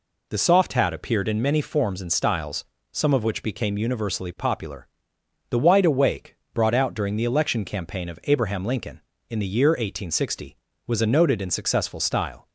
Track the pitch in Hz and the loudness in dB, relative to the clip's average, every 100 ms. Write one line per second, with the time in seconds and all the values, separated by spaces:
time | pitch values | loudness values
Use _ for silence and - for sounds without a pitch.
0 | _ _ _ 107 - 180 180 131 95 80 | _ _ _ -2 4 4 4 2 0 -2
1 | - 110 98 107 135 151 - 156 110 95 | -2 0 2 0 0 0 0 0 0 -2
2 | 90 - 117 87 76 71 - _ _ - | -4 -2 0 0 -4 -8 -12 _ _ -2
3 | 151 135 110 101 110 - 107 101 117 120 | 2 2 0 -2 -6 -2 -2 0 -2 -2
4 | 104 - 90 - 131 110 78 67 - _ | -2 -2 -6 -4 -2 -2 -6 -10 -16 _
5 | _ _ _ _ _ 120 151 196 180 131 | _ _ _ _ _ 2 4 6 4 4
6 | 135 73 - _ _ - 110 123 131 90 | 2 0 -12 _ _ 0 2 2 0 -2
7 | 101 107 120 135 151 120 95 101 85 98 | -2 0 0 0 0 -2 -2 -4 -4 -6
8 | 87 82 - 143 98 98 98 127 80 65 | -6 -6 0 0 2 -2 -2 -4 -6 -14
9 | _ _ _ 113 98 107 143 160 104 - | _ _ _ -4 -2 2 2 2 -2 -4
10 | 87 - 135 - 69 _ _ _ - 110 | -6 -4 -4 -6 -10 _ _ _ -4 0
11 | 110 139 165 107 92 - - 113 - 82 | 2 4 4 2 -2 -4 -2 -2 -2 -6
12 | - 113 80 58 _ | -2 -2 -4 -8 _